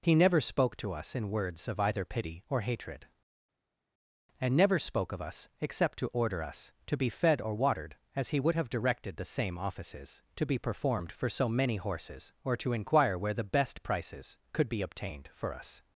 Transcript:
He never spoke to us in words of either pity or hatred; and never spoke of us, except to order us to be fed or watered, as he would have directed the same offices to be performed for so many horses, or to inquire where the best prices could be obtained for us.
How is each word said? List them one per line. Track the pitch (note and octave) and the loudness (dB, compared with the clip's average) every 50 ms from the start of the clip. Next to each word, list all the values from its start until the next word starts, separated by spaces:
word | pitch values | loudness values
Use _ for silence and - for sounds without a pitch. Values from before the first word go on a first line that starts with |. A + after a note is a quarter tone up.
He | - E3+ D#3+ | 6 6 8
never | D#3 F3 F#3 F3+ D#3 | 8 8 8 6 4
spoke | - - - - C3+ B2 - | 2 2 2 2 2 2 0
to | - - G#2 E2+ | -4 -4 -4 -4
us | D2+ - - - | -4 -6 -4 -4
in | B2+ A2 G2 | -4 -2 0
words | G#2 G#2+ G2 F2+ E2+ - - | 0 0 0 -2 -4 -4 -6
of | - G#2 G2 | -4 0 2
either | G#2 G#2+ G#2 G2+ F2+ | 2 2 2 0 -4
pity | _ - A#2+ A2 E2 D#2+ E2+ _ _ | _ -4 -4 -4 -4 -8 -10 _ _
or | C#3 B2 | -2 -2
hatred; | G2 A2+ A#2+ - - - C#2+ C2 - _ _ _ _ _ _ _ _ _ _ _ _ _ _ _ _ _ _ _ _ _ _ _ _ _ _ _ | 0 -2 -4 -4 -6 -10 -10 -12 -14 _ _ _ _ _ _ _ _ _ _ _ _ _ _ _ _ _ _ _ _ _ _ _ _ _ _ _
and | C3 B2+ B2+ | 0 2 6
never | D3+ F#3 F#3+ G3 D#3+ | 6 6 6 4 0
spoke | - - - A2 F#2 - | 0 0 0 -2 0 0
of | G2+ F2 | -4 -6
us, | E2+ D#2+ - - - - _ _ | -6 -8 -8 -10 -12 -12 _ _
except | D#3+ - - - F3+ D#3 - | -6 -4 0 0 0 0 0
to | - C3+ - - | -2 -4 -2 0
order | A#2+ A#2 A2 G2+ E2+ | 0 0 0 0 -4
us | D#2 D2 - - - - _ _ _ | -4 -6 -8 -10 -12 -12 _ _ _
to | - D3+ | -4 0
be | B2+ C3+ A#2+ | 0 0 0
fed | - - - E3 D#3 A2+ | 2 4 4 4 4 4
or | G2+ A2 G#2+ | 0 -4 0
watered, | G#2+ C3 C#3 A#2 - D2+ - - _ _ _ _ | 2 2 2 2 0 -4 -10 -14 _ _ _ _
as | C#3 B2+ - | -4 -2 0
he | - C#3+ | 0 2
would | B2+ D#3 D#3+ | 2 2 2
have | E3 D3+ A#2 | 2 -2 0
directed | - A2+ A2 B2+ B2 - - G2+ E2 | -2 0 2 0 0 0 -4 -8 -6
the | - F#2 | -6 -4
same | - - - A#2 F#2+ F2 F2 | -2 -2 0 0 -2 -2 -2
offices | F#2 G2 - - F2+ - - - C#2+ - - - _ _ _ | -4 -4 -4 -4 -8 -8 -8 -8 -10 -10 -12 -12 _ _ _
to | - D3+ | -6 -2
be | C3 C#3 | -2 -2
performed | B2 - A#2+ G#2 - - C#3 A#2+ G2 F2 E2+ | -2 -2 -4 -4 0 0 0 0 0 -2 -6
for | - - - A#2+ | -6 -4 -4 -2
so | - - C3+ A#2 | 0 0 0 2
many | A2+ B2+ C3+ B2+ A2+ G2 | 2 2 2 2 0 -2
horses, | - G#2 F2+ D#2+ - - - C2 - - _ _ _ | -2 -2 -4 -4 -6 -8 -8 -10 -12 -14 _ _ _
or | C3+ B2 - | -2 -2 0
to | - B2 A#2+ | 0 0 0
inquire | A2+ G2+ - D3+ D3+ C#3+ A2 F#2 F2 | 0 0 4 6 6 6 6 2 0
where | G2 G#2 G#2 | 0 0 0
the | A2 A2 G2+ | -2 -2 2
best | - C#3 C#3 - - - | 2 2 2 2 -4 -8
prices | _ - G2+ F2+ E2 - - - - - - _ _ _ | _ -2 -2 -2 -2 -6 -8 -10 -10 -12 -14 _ _ _
could | - - D3 G#2+ | 0 0 0 2
be | A#2+ G#2 | 2 -2
obtained | F#2+ F2+ - - G#2 E2+ D2+ C#2+ - - | -2 -2 -4 -8 -8 -6 -8 -10 -14 -18
for | - - - F#2 | -10 -6 -6 -6
us. | C#2+ - - - - - _ _ _ | -6 -6 -10 -10 -10 -12 _ _ _